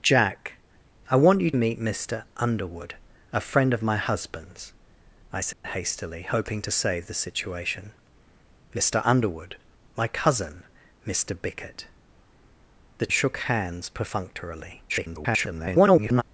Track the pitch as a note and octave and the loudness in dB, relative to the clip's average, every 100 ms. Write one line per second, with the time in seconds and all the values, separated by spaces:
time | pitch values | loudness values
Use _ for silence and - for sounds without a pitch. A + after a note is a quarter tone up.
0 | - C3+ G2+ - - - _ - _ _ | 6 6 4 0 -14 -16 _ -20 _ _
1 | - C3 E3 G3 E3+ C3 A2+ A#2 A2+ G#2 | 0 6 6 6 2 2 2 0 -4 -4
2 | - A2 - - A#2+ A2 F#2 E2+ - - | -6 -8 -10 -2 0 0 -4 -8 -12 -16
3 | - - - A2+ - C#3 C3 A#2 A2 G#2 | -20 -20 -6 -6 2 4 4 2 2 0
4 | - G#2+ - E2+ D#2+ - - - - - | 0 -2 -4 -12 -12 -18 -18 -20 -20 -20
5 | - - - F#2+ - - - G2 E2+ - | -20 -20 -10 -6 -6 -8 -8 -6 -6 -8
6 | F2+ E2 F2+ A#2 - G#2+ G2+ - G#2+ F2 | -8 -10 -2 -2 -2 -6 -2 -2 0 -2
7 | - G2+ - - G2 F2 F2 - G2 - | -4 -8 -6 -6 -6 -6 -6 -8 -12 -20
8 | _ _ _ _ _ _ _ - - A2 | _ _ _ _ _ _ _ -2 0 2
9 | A2+ B2+ A2 D#2+ D#2+ - _ _ _ - | 4 4 2 -4 -12 -18 _ _ _ -4
10 | A#2 - E3 A#2 D#2+ E2 - _ - _ | -2 2 2 2 -4 -10 -20 _ -20 _
11 | A2+ F#2 - F#2 F#2 - - - - - | -6 -4 -4 -6 -6 -8 -14 -14 -18 -20
12 | _ - _ _ - _ _ _ - - | _ -20 _ _ -20 _ _ _ -20 -6
13 | A2+ - C3+ - - A2+ F#2 F2 - - | -2 2 0 -2 0 0 0 -6 -10 -8
14 | - G#2+ F2+ - F2 E2 E2+ - - - | -4 -4 -4 -10 -10 -10 -12 -16 -4 -4
15 | - D#2+ F#2+ A2 - E2 E2 G#2+ G3 F3+ | -4 -4 -2 0 -2 -4 0 6 8 8
16 | G#2+ B2 - | 6 2 2